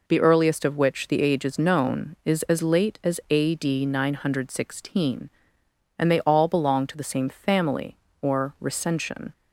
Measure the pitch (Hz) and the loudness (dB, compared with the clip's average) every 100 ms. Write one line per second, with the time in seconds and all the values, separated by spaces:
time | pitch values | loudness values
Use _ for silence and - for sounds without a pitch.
0 | _ 165 160 165 160 156 143 143 139 - | _ 4 6 6 4 0 -4 0 0 0
1 | - - 143 135 135 - 165 175 127 147 | -2 0 2 0 -2 0 2 2 0 -2
2 | 151 - - 160 - 165 165 165 214 - | -8 -8 -2 -2 0 0 2 2 0 -2
3 | 175 170 _ 151 151 165 143 135 139 139 | -4 -4 _ 0 0 0 -2 0 0 0
4 | 139 143 143 135 127 - - - - 202 | -2 -2 -2 -4 -4 -8 -8 -12 -6 -2
5 | 147 - - _ _ _ _ _ _ - | -2 -2 -10 _ _ _ _ _ _ -2
6 | 165 170 - 151 165 180 143 135 135 151 | 2 2 4 4 4 2 2 0 -2 -6
7 | 131 135 131 - - 196 160 - - _ | -6 -4 -4 -4 -2 0 0 -4 -8 _
8 | _ _ 139 135 135 - 139 - 170 165 | _ _ -2 -2 -2 -6 -8 -4 -4 -4
9 | - - - - _ | -6 -10 -14 -16 _